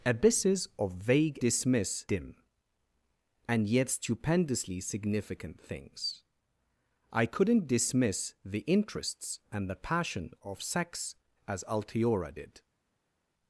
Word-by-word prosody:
abysses 195 - +4
of 100 -3 -1
vague 130 +11 +3
dismiss 120 -4 +2
dim, 65 - -4 1.1
and 115 -3 +2
yet 125 +3 +3
stupendously 125 - 0
significant 105 +1 -5
things. - - -7 0.9
I 115 0 +3
couldn't 195 - +3
dismiss 120 -4 +2
the 100 +2 -5
interests 205 +5 0
and 100 -2 -5
the 95 - -5
passion 135 - -3
of 100 -1 -10
sex 175 -1 -3 0.3
as - - -5
Altiora 110 -6 -1
did. - - -16
120 Hz, 100 wpm, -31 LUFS, 105-155 Hz, 1.1 s, abysses